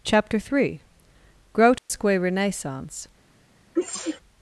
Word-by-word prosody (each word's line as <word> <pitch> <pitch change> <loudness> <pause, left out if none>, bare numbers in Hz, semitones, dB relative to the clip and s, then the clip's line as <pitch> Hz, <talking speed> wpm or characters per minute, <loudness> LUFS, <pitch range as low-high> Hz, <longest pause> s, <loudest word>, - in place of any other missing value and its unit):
CHAPTER 215 +1 +3
three. 275 +7 -1 0.7
GROTESQUE 220 -3 +4
RENAISSANCE. 180 -6 -3
200 Hz, 55 wpm, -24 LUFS, 180-220 Hz, 0.7 s, GROTESQUE